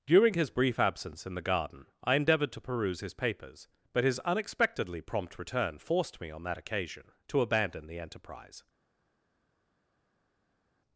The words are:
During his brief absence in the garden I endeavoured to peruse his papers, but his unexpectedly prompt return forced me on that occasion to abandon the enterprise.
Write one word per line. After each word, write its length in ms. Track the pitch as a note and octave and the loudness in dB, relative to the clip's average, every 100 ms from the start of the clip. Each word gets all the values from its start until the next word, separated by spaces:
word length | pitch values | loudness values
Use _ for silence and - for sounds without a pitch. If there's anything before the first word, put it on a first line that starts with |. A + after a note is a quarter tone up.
| - | 8
During 260 | F3 A3+ | 8 8
his 180 | F#3+ D3+ | 4 0
brief 300 | - C3 A#2+ | 2 2 4
absence 460 | G#2 - F2+ D2+ F#2+ | 2 2 -12 -10 -8
in 80 | |
the 80 | F2+ | -4
garden 440 | E2+ F2+ D2+ C#2 - _ | 0 0 0 -10 -20 _
I 120 | - C#3 | 0 2
endeavoured 380 | D3 D#3+ C#3+ | 4 2 0
to 80 | - | -4
peruse 400 | - B2 G2+ F2 | -6 -2 0 -2
his 120 | F#2+ | -8
papers, 540 | - B2 - C2+ C#2+ - _ _ | -4 -4 -4 -12 -18 -20 _ _
but 140 | B2 C3 | 2 2
his 140 | B2 | 2
unexpectedly 800 | - G3 G#3 - A3+ - F#2+ E2+ | 0 -2 -4 0 0 2 -4 -6
prompt 360 | - A2 F2+ - | -2 -4 -4 -10
return 400 | F2 B2+ F#2+ D2+ | -4 -2 -2 -4
forced 440 | - F3 - - | -2 -2 -2 -8
me 80 | E2 | -10
on 140 | D#2 | -6
that 140 | F2 E2+ | -4 -6
occasion 460 | - G#2+ E2+ - - _ - | -4 -4 -4 -10 -16 _ -2
to 140 | C#3+ | 0
abandon 440 | A#2 A2+ G2 E2 D#2+ | 2 2 2 -4 -8
the 140 | E2+ | -10
enterprise. 640 | E2 - - - - - _ _ _ _ _ _ _ _ _ _ _ _ _ _ _ _ _ _ _ _ _ _ _ | -10 -12 -14 -16 -16 -20 _ _ _ _ _ _ _ _ _ _ _ _ _ _ _ _ _ _ _ _ _ _ _